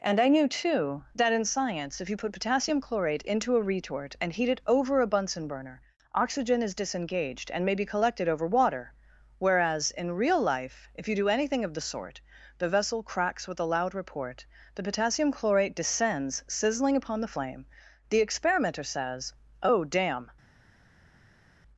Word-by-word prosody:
And 205 +1 +3
I 245 +3 +7
knew, 300 0 +7
too, 245 - -1
that 235 -1 +4
in 225 -1 +2
science 205 - -1
if 185 - -7
you 210 - -2
put 215 +1 -5
potassium 265 +8 +1
chlorate 180 - -1
into 220 +7 0
a 235 - +5
retort 175 -9 -4
and 175 -1 -2
heat 245 +5 0
it 255 -2 +1
over 265 +3 +4
a 250 - +5
Bunsen 195 -6 -1
burner, 135 -3 -11 0.4
oxygen 245 -1 +1
is 210 -4 -3
disengaged 180 -7 -4
and 175 +3 -1
may 195 - +3
be 205 +1 -1
collected 210 -2 0
over 165 0 +1
water, 210 - +2 0.4
whereas 170 -5 +3
in 175 0 -5
real 285 - +3
life 130 0 -3
if - - -12
you 215 - 0
do 200 0 +2
anything 270 +2 +1
of 175 -6 -5
the 160 - -5
sort - - -7 0.4
the 175 -1 -1
vessel 210 +4 +1
cracks 180 -2 -3
with 185 -1 -9
a 165 -1 -1
loud 175 +3 0
report, 140 -9 -8 0.3
the - - -8
potassium 230 +9 +1
chlorate 200 -6 +2
descends 165 -6 0
sizzling 245 +6 +2
upon 225 -4 -2
the 230 - -6
flame, 130 -2 -7 0.4
the 220 +1 +5
experimenter 220 - +1
says 130 -2 -5 0.3
"Oh! - - +4
Damn!" 155 -7 -1
200 Hz, 170 wpm, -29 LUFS, 165-235 Hz, 0.4 s, I